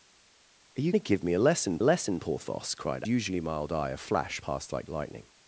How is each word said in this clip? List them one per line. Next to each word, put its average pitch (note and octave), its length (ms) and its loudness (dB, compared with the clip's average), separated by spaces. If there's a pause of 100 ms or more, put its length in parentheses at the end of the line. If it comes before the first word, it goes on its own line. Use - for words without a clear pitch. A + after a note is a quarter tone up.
(760)
"Are B2+ 60 -2
you E3+ 120 2
to G#3+ 60 6
give F#2+ 240 2
me F2 100 2
a F2+ 60 4
lesson A#2 420 4
lesson, A2+ 380 4
Porthos?" - 560 -4
cried C2 320 -4
Usually G2+ 340 0
mild D#2 320 -2
eye D2 160 0
a C2+ 80 -4
flash - 420 -2
passed - 320 -4
like C2 160 -4
lightning. - 420 -6 (180)